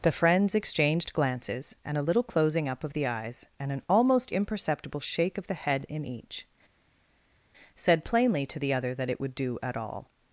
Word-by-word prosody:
The 165 - +5
friends 185 +6 +4
exchanged 160 -5 +2
glances 130 -2 -1
and 150 - -4
a 145 - +1
little 170 +11 +2
closing 160 - +1
up 130 +1 -5
of 150 -2 -6
the 150 -2 -1
eyes, 115 -1 -5
and 140 0 -4
an 135 -1 -5
almost 250 +6 +5
imperceptible 190 -7 -1
shake 170 +7 -1
of 200 - -6
the 195 - -3
head 145 -5 -1
in 150 0 -6
each, 125 -4 -9 1.3
said 165 -3 +3
plainly 230 - +2
to 155 - -4
the 140 -1 0
other 130 -1 -1
that 130 -1 -3
it 125 - -4
would 135 -1 -5
do 125 -3 -3
at 125 0 -5
all. 110 -1 -7
150 Hz, 190 wpm, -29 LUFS, 130-175 Hz, 1.3 s, The